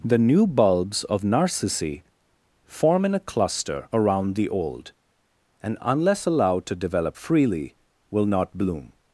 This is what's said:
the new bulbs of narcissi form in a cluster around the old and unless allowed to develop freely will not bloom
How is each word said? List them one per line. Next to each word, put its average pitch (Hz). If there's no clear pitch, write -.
the 117
new 139
bulbs 101
of 101
narcissi 101
form 180
in 196
a 196
cluster -
around 98
the 104
old 73
and 110
unless 165
allowed 95
to 98
develop 87
freely 110
will 104
not 95
bloom 82